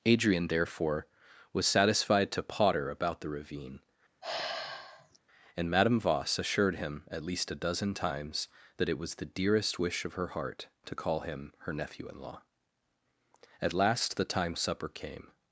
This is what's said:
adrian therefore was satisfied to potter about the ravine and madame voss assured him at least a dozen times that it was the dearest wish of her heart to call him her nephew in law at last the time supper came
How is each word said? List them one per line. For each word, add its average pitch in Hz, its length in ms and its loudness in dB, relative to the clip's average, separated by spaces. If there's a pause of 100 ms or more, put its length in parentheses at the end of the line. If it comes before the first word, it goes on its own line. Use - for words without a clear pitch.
adrian 110 420 6
therefore 80 600 0 (460)
was 92 140 2
satisfied 101 640 6
to - 120 -2
potter 80 460 2
about 82 320 -2
the 82 80 -4
ravine 73 500 -8 (1800)
and 85 140 -2
madame 107 300 6
voss 76 380 2
assured 95 380 2
him 73 340 -6
at 80 140 -6
least 90 260 -4
a - 60 -4
dozen 92 380 -2
times 73 540 -4 (300)
that 90 100 0
it 76 100 0
was 80 180 -8
the 82 80 -8
dearest 101 540 0
wish - 260 -2
of 82 100 -8
her 90 140 -4
heart - 400 -8 (180)
to - 80 -10
call 80 260 -2
him 71 400 -8
her 85 120 -6
nephew - 360 -6
in - 100 -14
law - 240 -12 (1200)
at 85 140 0
last 104 420 2
the 95 80 0
time 87 320 -2
supper - 320 -4
came - 440 -12 (180)